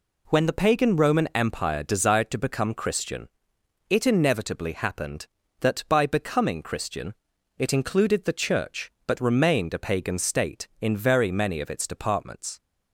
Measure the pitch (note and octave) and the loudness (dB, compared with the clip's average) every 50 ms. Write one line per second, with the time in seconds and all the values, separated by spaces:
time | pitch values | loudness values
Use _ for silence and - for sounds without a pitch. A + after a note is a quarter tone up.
0 | _ _ _ _ _ - - D#3 D#3+ D#3+ - - F3+ G#3+ A#3 - C4 A#3+ G3 D#3 | _ _ _ _ _ 0 2 2 2 2 0 2 2 2 4 4 4 2 4 4
1 | D#3 C#3+ D3+ E3 E3 D3+ _ A#2 A#2 A2+ - - - D#2+ D#2 D2 D2+ - G#2 F#2+ | 4 4 4 4 2 0 _ 0 0 0 0 0 -2 -2 0 -2 -2 -2 -2 2
2 | A2 G#2+ G#2 A2 A2+ _ - A2+ C3+ C3 - - A2 G#2+ A2 - - - - - | 4 4 4 4 2 _ -4 -4 -4 -4 -2 -2 -2 -2 -2 -4 -4 -4 -4 -4
3 | - - C2+ A#1+ A#1 - _ _ _ _ _ _ _ _ _ _ _ _ F#3 A3 | -6 -6 -8 -10 -10 -14 _ _ _ _ _ _ _ _ _ _ _ _ -2 2
4 | - B3+ A#3 F#3 D3+ C#3 B2 A2 G#2 - F#2 - E2 E2 D#2 - - G2+ - - | 2 2 4 4 4 4 2 0 -2 -6 -6 -4 -4 -6 -4 -4 -6 -6 -4 -4
5 | D#2 D2 D2 D#2 - _ _ _ _ _ _ _ - B2+ C3 - - _ D#3 D3+ | -8 -8 -8 -12 -14 _ _ _ _ _ _ _ 0 0 0 0 -2 _ 2 2
6 | D3 D3 - D3+ _ - - B3+ A#3 C#3+ F2+ D#2+ - - - - - - - - | 2 2 0 -4 _ -2 -2 0 0 0 -2 -4 -8 -8 -8 -8 -8 -8 -10 -8
7 | B1 F2 G#2 _ _ _ _ _ _ _ _ - C3 - - C3+ C3 - - F#3+ | -8 -8 -10 _ _ _ _ _ _ _ _ -6 -2 0 0 0 0 2 2 2
8 | G#3+ G#3 G#3 G3 - - - - - - F#3 A2+ D2+ - - - - - _ _ | 4 4 2 0 0 -4 -4 -2 -2 0 0 -2 -2 -4 -10 -12 -12 -12 _ _
9 | _ - - - B2+ A#2+ A#2+ B2+ D#3 E3+ E3 A2+ F2 D#2+ - E2 - - G2+ F#2+ | _ -4 -2 0 2 2 4 4 4 4 2 2 0 -2 -6 -6 -2 -2 -2 0
10 | E2+ - F2+ F2+ - - - - - D#2+ - _ - _ _ _ - A2 A2 G2+ | 0 -2 -4 -2 -4 -2 0 0 -2 -2 -6 _ -16 _ _ _ -2 -2 -2 0
11 | G#2+ C3 C3 B2+ A#2 F#2 F2+ G2 G#2 G2+ F2 D2+ C#2+ - D2+ - - - - _ | 2 2 4 4 2 2 0 -2 -2 -2 -2 -4 -6 -6 -6 -8 -8 -8 -8 _
12 | - A2 G#2 F2+ - B1+ A#1 _ - - - - _ _ _ _ _ _ | -2 -2 -2 -2 -4 -8 -16 _ -12 -12 -12 -12 _ _ _ _ _ _